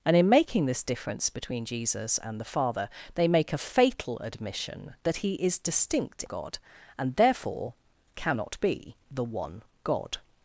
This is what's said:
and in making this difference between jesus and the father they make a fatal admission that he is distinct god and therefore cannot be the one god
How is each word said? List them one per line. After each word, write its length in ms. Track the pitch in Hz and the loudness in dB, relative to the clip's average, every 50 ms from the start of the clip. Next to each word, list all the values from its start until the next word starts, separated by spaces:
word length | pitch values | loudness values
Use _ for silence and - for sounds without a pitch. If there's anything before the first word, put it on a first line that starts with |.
| _ | _
and 100 | 160 170 | 6 6
in 140 | 175 175 190 | 8 8 8
making 360 | 240 285 330 - - 208 151 | 8 6 6 4 2 2 2
this 180 | 131 131 - - | 2 0 -2 -2
difference 460 | - 123 - - 107 107 120 - - | -4 -4 -4 -4 -8 -6 -2 -4 -4
between 360 | _ - - - 127 120 113 | _ -6 -8 -6 -6 -6 -4
jesus 540 | - 123 117 117 110 - 104 107 110 - - - | -4 -6 -2 -2 -2 -2 -2 -2 -2 -2 -2 -2
and 160 | 113 110 107 | -6 -8 -8
the 120 | 113 - | -8 -4
father 380 | - 156 135 123 113 98 101 - - - - - - | -2 0 0 0 0 -2 -6 -6 -8 -18 -20 -10 0
they 120 | - 170 | 2 2
make 260 | 170 175 165 156 - - | 6 6 4 4 2 -2
a 40 | |
fatal 640 | 143 - - - 254 254 262 - - - - 117 - | -6 -6 0 4 4 4 4 4 -4 -8 -8 -8 -6
admission 760 | - 113 - - 110 101 - - - - - 98 98 - - _ _ | -8 -10 -8 -8 -8 -8 -6 -8 -8 -8 -10 -12 -12 -14 -16 _ _
that 140 | 165 165 | -4 -2
he 180 | - - 196 196 | 0 -2 -4 -2
is 240 | - 180 180 - - | 0 0 0 0 0
distinct 640 | - 175 165 - - - - 285 156 - - - - | -2 0 0 0 0 2 0 0 0 -2 -8 -14 -12
god 360 | - - 90 71 78 - - _ - - - - - - | -10 -10 -10 -8 -10 -12 -14 _ -20 -20 -20 -20 -16 -8
and 200 | - 135 131 127 | -4 -4 -2 4
therefore 560 | - 220 254 247 - - 104 98 - 95 120 - _ _ _ _ _ _ _ _ | 6 6 6 6 2 -4 -6 -6 -4 -6 -8 -8 _ _ _ _ _ _ _ _
cannot 420 | - - 165 143 110 - - - - | -6 -4 -2 -2 -2 -4 -6 -4 -2
be 340 | - 196 131 - - - - _ _ _ | 0 0 0 -2 -8 -18 -20 _ _ _
the 140 | 139 131 120 | -6 -6 -4
one 380 | 117 110 101 78 73 85 95 - _ _ _ _ | -4 -4 -6 -6 -8 -10 -14 -18 _ _ _ _
god 360 | - 143 98 - - - - - _ _ _ | -2 -2 -2 -2 -8 -10 -12 -12 _ _ _